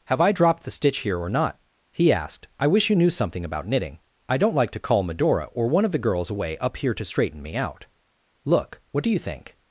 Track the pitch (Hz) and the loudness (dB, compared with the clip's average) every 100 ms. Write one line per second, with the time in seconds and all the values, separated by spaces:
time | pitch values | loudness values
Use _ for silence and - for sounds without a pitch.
0 | - 131 185 196 170 165 - - 143 - | -2 2 2 6 4 2 -2 0 2 0
1 | 104 90 87 127 156 - _ _ _ - | -2 -2 -2 0 -2 -4 _ _ _ 2
2 | 170 95 73 - - - 147 208 - 185 | 2 2 -2 -10 -12 -2 2 2 2 4
3 | 175 - 95 90 85 78 82 127 82 73 | 4 2 -2 -2 -6 -6 -2 -2 -4 -10
4 | _ _ - 135 208 156 120 - - 110 | _ _ -6 0 0 2 0 -2 0 2
5 | 92 82 160 98 71 - 117 170 208 156 | 2 0 2 0 -2 -2 0 2 2 0
6 | 110 90 87 101 85 80 127 - 135 113 | 0 0 -2 -4 -4 -2 -4 -2 -4 -2
7 | 101 - 101 76 73 107 110 - - _ | -2 0 -2 -4 -8 -6 -6 -8 -20 _
8 | _ _ _ _ 139 151 - - _ 143 | _ _ _ _ 0 0 0 -16 _ -4
9 | 180 104 - 67 - _ _ | 0 -2 -4 -10 -14 _ _